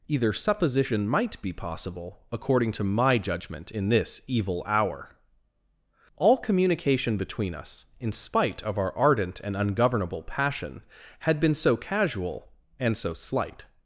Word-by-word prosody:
Either 125 -8 +1
supposition 135 - +1
might 215 - 0
be 95 -3 -5
possible, 90 +2 -7
according 120 -1 +1
to 105 - -3
my 120 +6 +4
judgment 85 -4 -6
in 105 -2 -3
this 115 -1 +2
evil 100 -8 -1
hour. 105 0 0 1.0
All 220 - +7
communication 170 - +2
between 95 -1 -4
us, - - -11
in 115 - -3
spite - - 0
of - - -4
our 95 -2 -1
ardent 115 -9 +3
and 100 -1 -5
ungovernable 105 -3 +1
passion, 140 +10 -3 0.4
had 160 -1 +1
been 160 -1 +4
so 145 -5 +3
casual 155 - -2 0.3
and 115 -4 +1
so 85 - -1
slight. 85 - -4
115 Hz, 140 wpm, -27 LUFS, 100-140 Hz, 1.0 s, All